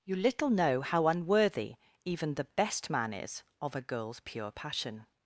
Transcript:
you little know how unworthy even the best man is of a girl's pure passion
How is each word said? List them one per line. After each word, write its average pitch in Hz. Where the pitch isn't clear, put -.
you 190
little 254
know 160
how 160
unworthy 170
even 165
the 139
best -
man 113
is -
of 143
a 135
girl's 120
pure 107
passion 113